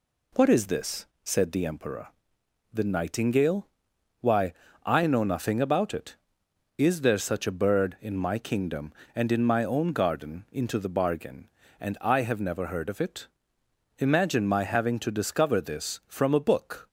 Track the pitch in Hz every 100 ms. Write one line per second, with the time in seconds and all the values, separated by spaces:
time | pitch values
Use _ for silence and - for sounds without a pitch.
0 | _ _ _ - 269 160 98 82 - -
1 | - _ - - 90 92 82 78 76 64
2 | - _ _ _ _ _ _ 110 101 90
3 | 85 - 117 127 147 196 - _ _ _
4 | _ _ 117 107 92 - - _ - 139
5 | 170 123 104 87 - 110 135 151 208 80
6 | - - _ _ _ _ _ - 147 175
7 | 131 104 - 107 110 92 101 101 95 -
8 | 107 98 90 107 - 107 90 78 76 -
9 | - - 117 117 120 117 104 135 170 131
10 | 90 78 76 82 - 135 120 113 95 92
11 | 90 85 71 65 - _ _ _ 101 101
12 | 110 135 117 110 95 87 85 87 78 101
13 | 170 - - _ _ _ _ _ _ _
14 | 135 156 185 127 101 101 95 117 117 117
15 | - 107 98 - 156 107 82 73 - -
16 | _ - 135 147 147 190 _ - -